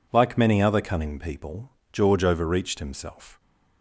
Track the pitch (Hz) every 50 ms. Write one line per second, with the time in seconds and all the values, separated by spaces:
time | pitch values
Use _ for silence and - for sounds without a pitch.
0 | _ _ - 117 123 123 - - 117 110 107 101 101 104 104 104 - - 98 82
1 | 78 76 73 71 - 85 71 69 - 76 78 101 123 139 _ _ _ _ - -
2 | 104 98 101 95 95 90 87 80 85 80 87 92 - - - - - 69 67 -
3 | - - - - - - - _ _ _ _ _ _ _ _ _